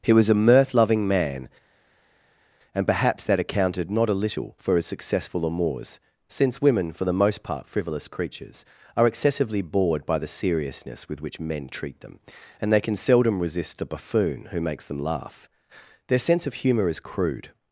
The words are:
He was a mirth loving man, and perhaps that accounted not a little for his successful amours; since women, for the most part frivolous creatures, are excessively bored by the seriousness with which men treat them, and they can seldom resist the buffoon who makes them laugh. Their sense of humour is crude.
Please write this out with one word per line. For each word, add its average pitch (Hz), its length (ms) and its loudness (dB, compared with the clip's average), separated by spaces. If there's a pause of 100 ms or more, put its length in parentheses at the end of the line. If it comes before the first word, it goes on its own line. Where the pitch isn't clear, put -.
He 117 100 4
was 110 180 6
a 107 40 8
mirth 120 380 6
loving 110 340 4
man, 73 400 -2 (1300)
and 98 140 -2
perhaps 120 380 0
that 95 160 2
accounted 90 500 -2
not 113 180 2
a 98 120 0
little 64 360 -4
for 92 200 0
his 85 100 0
successful - 580 -4
amours; 80 540 -4 (300)
since - 320 0
women, 104 320 2
for - 100 -6
the 92 160 0
most 104 240 2
part 73 240 -8
frivolous 82 400 -4
creatures, - 580 -8 (300)
are 117 100 4
excessively 113 580 0
bored 85 440 0
by 82 100 2
the 76 120 -4
seriousness 73 800 -4
with 76 120 -8
which 76 200 -10
men 76 280 -6
treat - 300 -10
them, 50 220 -18 (400)
and 107 120 2
they 107 60 6
can 104 160 -2
seldom 117 460 2
resist 85 380 -4
the - 60 -4
buffoon 76 680 -4
who 87 80 -4
makes 78 240 -4
them 69 160 -8
laugh. 76 480 -6 (580)
Their 127 120 2
sense 170 280 2
of 135 80 -6
humour 113 340 2
is 80 120 -4
crude. 76 500 -4 (200)